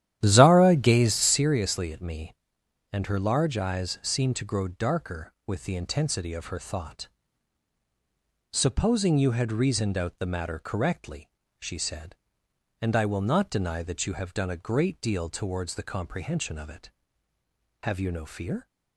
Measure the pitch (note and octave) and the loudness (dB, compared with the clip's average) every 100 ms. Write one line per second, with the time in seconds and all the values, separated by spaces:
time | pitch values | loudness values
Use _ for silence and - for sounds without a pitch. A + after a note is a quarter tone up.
0 | _ _ G#2 G2+ D3 F3+ F#3 E3 A#2 A#2+ | _ _ 4 10 10 10 8 6 6 6
1 | A#2 - - - D3 C#3 F#2+ - E2+ D#2+ | 4 2 2 2 2 0 0 -2 -6 -6
2 | F2 D#2+ D#2+ _ _ _ _ _ _ G2+ | -8 -8 -10 _ _ _ _ _ _ -4
3 | F#2 G2+ G2+ C3 E3 A2 F#2 F#2 F#2 - | -2 0 2 2 0 0 -2 -2 -4 -6
4 | - - C3 A#2+ G#2 G#2 F#2+ F2+ A#2 E3 | -4 0 0 -2 -2 -2 -2 -2 -2 -2
5 | - E2+ E2 _ - F#2 - F2+ F2 C#3+ | -4 -12 -12 _ -8 -6 -4 -6 -2 -2
6 | D3+ - E2+ E2 - F2+ - G2 D#2 - | -2 -2 -4 -8 -8 -10 -6 -8 -8 -14
7 | - _ _ _ _ _ _ _ _ _ | -20 _ _ _ _ _ _ _ _ _
8 | _ _ _ _ _ - C3+ - G#3 A#3 | _ _ _ _ _ -2 0 2 0 2
9 | G3 D3 C3+ A#2 A#2+ A2 C3+ A#2 G#2 F#2 | 2 4 4 2 -2 0 0 2 0 -2
10 | F2 _ F#2 F2 E2 D#2+ - G#2 C#3+ - | -4 _ -4 -4 -6 -8 -6 -2 -2 -2
11 | - C#2+ - _ _ _ - E2+ - D#2+ | -10 -16 -16 _ _ _ -10 -8 -8 -8
12 | D#2+ - _ _ _ _ _ _ A2+ A2+ | -14 -20 _ _ _ _ _ _ 0 2
13 | G#2+ G2+ G2 E3+ G3+ G#2+ F2 E2 E2+ E2+ | 0 0 2 2 0 -2 -2 -4 -6 -6
14 | - E2+ F#2 - F#2 F2 - A#2+ F#3 E3+ | -6 -6 -6 -4 -4 -6 -2 0 0 -2
15 | A#2+ F#2+ E2 - G2 F#2 F2+ - - G2 | -4 -2 -4 -6 -6 -4 -6 -8 -8 -8
16 | F2 F#2+ G2+ E3+ - D#2 D2 D#2 - _ | -6 -8 -4 -4 -4 -8 -10 -14 -20 _
17 | _ _ _ _ _ _ _ _ - F#2+ | _ _ _ _ _ _ _ _ -6 -2
18 | F#2+ E2+ D#2 - E2+ A3 - _ _ | -2 -4 -8 -10 -6 -6 -8 _ _